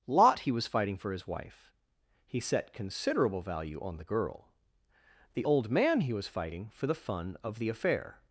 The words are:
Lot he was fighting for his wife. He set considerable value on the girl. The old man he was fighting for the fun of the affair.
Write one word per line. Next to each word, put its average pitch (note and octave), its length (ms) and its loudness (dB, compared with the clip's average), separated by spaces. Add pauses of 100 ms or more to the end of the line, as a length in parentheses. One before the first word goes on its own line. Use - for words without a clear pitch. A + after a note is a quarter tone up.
Lot F#3 340 6
he C3+ 100 0
was A#2 160 0
fighting G2+ 300 0
for G2 140 -6
his F#2 160 -6
wife. - 460 -10 (520)
He - 140 -4
set - 340 -2
considerable G#2 680 0
value D#2+ 400 -6
on F2 160 -6
the E2 60 -12
girl. G2 480 -2 (840)
The B2+ 120 -2
old C3+ 280 4
man B3+ 320 4
he B2 100 0
was G2+ 160 -4
fighting E2+ 400 -6
for - 180 -6
the D3+ 80 0
fun F#2 480 -4
of G#2+ 160 -6
the A2+ 100 -2
affair. - 600 -2